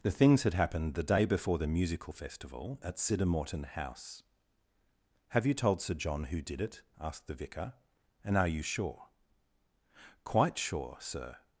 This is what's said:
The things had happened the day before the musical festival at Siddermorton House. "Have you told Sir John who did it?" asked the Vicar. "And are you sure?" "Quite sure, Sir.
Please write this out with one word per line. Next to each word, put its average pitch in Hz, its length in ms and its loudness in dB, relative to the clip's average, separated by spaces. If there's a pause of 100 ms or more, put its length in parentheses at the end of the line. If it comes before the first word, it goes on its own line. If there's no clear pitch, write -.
The 101 80 4
things 139 320 8
had 90 120 4
happened 80 400 2
the 82 80 -2
day 98 220 6
before 95 340 0
the 78 80 0
musical 82 440 0
festival 71 720 -12
at 90 160 -6
Siddermorton 85 680 0
House. - 580 -10 (1040)
"Have 117 160 0
you 143 80 4
told 104 260 2
Sir - 140 -4
John 76 320 -4
who 78 160 -4
did 69 180 -8
it?" 107 220 -6 (180)
asked 78 280 -8
the 76 80 -8
Vicar. 76 400 -8 (480)
"And 101 120 0
are 92 120 4
you 78 160 -2
sure?" - 460 -6 (1120)
"Quite 120 340 2
sure, 65 420 -6
Sir. 62 380 -10 (240)